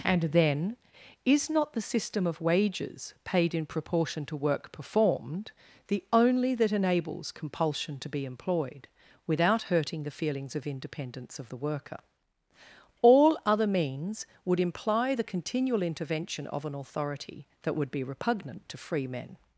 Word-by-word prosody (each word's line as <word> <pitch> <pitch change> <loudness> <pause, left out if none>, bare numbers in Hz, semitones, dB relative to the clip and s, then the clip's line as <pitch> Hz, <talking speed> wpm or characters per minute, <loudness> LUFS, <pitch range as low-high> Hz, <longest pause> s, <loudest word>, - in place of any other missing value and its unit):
And 180 -2 +3
then, 165 - +3 0.5
Is 285 +4 +4
not 305 -1 +1
the 230 - -2
system 210 -2 -1
of 170 -1 -2
wages, 180 +4 0
paid 175 -3 +2
in 160 -2 -2
proportion 160 -1 -2
to 155 - -7
work 145 -1 -1
performed, 185 - 0 0.4
the 200 -1 -1
only 250 +2 +5
that 225 -3 +3
enables 180 -6 0
compulsion 155 -2 -3
to - - -8
be 145 -2 -4
employed, 135 +1 -4 0.4
without 175 +8 +3
hurting 165 -2 0
the 150 -1 -8
feelings 140 -4 -4
of 150 - -5
independence 130 -2 -8
of 135 -5 -13
the 130 - -10
worker? 145 +1 -5 1.0
All 285 +6 +10
other 215 +1 +4
means 175 +2 -2 0.2
would 180 0 +2
imply 225 +9 +1
the 230 0 -3
continual 230 +5 0
intervention 160 -1 -4
of 145 - -6
an 150 -2 -5
authority 145 +1 -7
that 160 - -1
would 145 -4 -2
be 140 -3 -3
repugnant 190 - -4
to - - -10
free 140 -6 -4
men." 125 -1 -10
165 Hz, 150 wpm, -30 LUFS, 145-210 Hz, 1.0 s, All